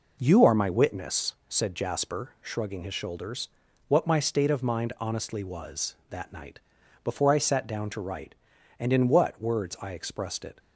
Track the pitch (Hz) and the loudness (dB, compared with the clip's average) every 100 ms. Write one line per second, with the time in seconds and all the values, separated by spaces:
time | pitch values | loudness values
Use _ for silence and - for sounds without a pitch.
0 | _ _ 120 214 262 110 98 95 143 98 | _ _ 6 8 8 6 2 2 2 0
1 | 80 - - _ _ - 107 87 92 85 | -6 -4 -6 _ _ -4 -4 -4 -4 -4
2 | - 90 127 _ - - 107 95 92 - | -6 -8 -10 _ -8 -6 -6 -6 -8 -8
3 | 98 87 95 127 - _ _ _ _ 147 | -8 -8 -8 -10 -12 _ _ _ _ 2
4 | 165 156 - - 143 143 123 117 117 - | 4 0 2 2 2 2 0 0 -2 -4
5 | 110 110 - 107 95 87 78 69 - - | -4 -4 -4 -6 -6 -8 -10 -8 -8 -10
6 | _ 87 - 85 73 - _ _ _ _ | _ -12 -10 -12 -16 -18 _ _ _ _
7 | - - 143 147 - 135 113 107 107 107 | -8 2 4 4 2 0 -2 -6 -4 -6
8 | 92 82 71 _ _ _ _ _ 123 127 | -6 -8 -10 _ _ _ _ _ 0 2
9 | 123 156 - - 113 113 90 - 98 87 | 6 4 4 -2 -2 -2 -4 -8 -10 -8
10 | - - 95 - - - _ | -10 -8 -8 -6 -10 -14 _